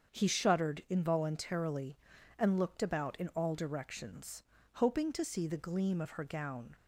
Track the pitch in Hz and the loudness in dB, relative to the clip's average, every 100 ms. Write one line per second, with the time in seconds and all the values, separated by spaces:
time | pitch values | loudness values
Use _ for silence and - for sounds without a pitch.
0 | _ - 190 - 208 170 160 151 - 185 | _ 0 2 4 6 6 4 -2 -2 0
1 | 165 165 156 156 - 175 165 143 135 147 | 4 2 2 -2 -2 -2 0 -2 -6 -12
2 | - - - - 202 190 180 - 190 160 | -20 -20 -20 0 2 4 2 0 0 0
3 | 143 - 180 165 165 160 156 147 131 - | -2 -4 -4 0 -2 -2 -2 -4 -6 -10
4 | - - - - _ _ _ - 240 247 | -10 -12 -12 -14 _ _ _ 2 2 4
5 | 311 285 320 - 160 160 170 185 190 180 | -2 -2 -4 -2 -2 -4 -2 0 0 0
6 | 151 - 143 156 147 127 113 - | -4 -6 -6 -4 -4 -6 -10 -16